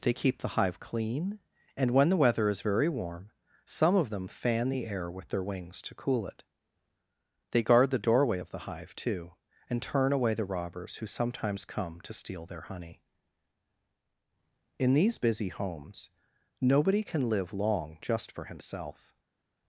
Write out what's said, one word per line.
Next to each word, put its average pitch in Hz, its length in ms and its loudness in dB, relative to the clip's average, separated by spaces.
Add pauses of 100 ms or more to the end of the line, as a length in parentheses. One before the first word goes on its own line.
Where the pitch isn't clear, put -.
They 123 120 2
keep - 260 0
the - 160 -6
hive 98 240 2
clean, 131 600 -4 (380)
and 127 140 2
when 139 180 6
the 190 80 4
weather 117 320 4
is 101 120 0
very 110 280 2
warm, 92 420 -6 (340)
some 175 300 4
of 151 140 2
them 95 180 -2
fan 117 420 0
the 131 160 -2
air 95 240 -4
with 92 200 -10
their 95 140 -2
wings 92 400 -6
to - 120 -10
cool 120 320 -2
it. - 160 -14 (1080)
They 117 120 4
guard 127 280 6
the 127 80 0
doorway 117 400 4
of 90 120 -8
the - 160 -10
hive, 85 300 -8
too, 87 380 -4 (340)
and 120 140 -2
turn 135 300 0
away 123 220 2
the 104 100 -2
robbers 90 520 -6
who 110 100 -6
sometimes 110 580 -2
come 87 380 -6
to - 120 -6
steal 85 320 -4
their 85 160 -10
honey. 87 400 -10 (1800)
In 127 160 4
these 190 240 4
busy 110 320 2
homes, 85 600 -6 (520)
nobody 156 420 4
can 135 240 -2
live 101 260 0
long 95 480 -2
just - 300 -2
for 80 140 -8
himself. 82 680 -8 (560)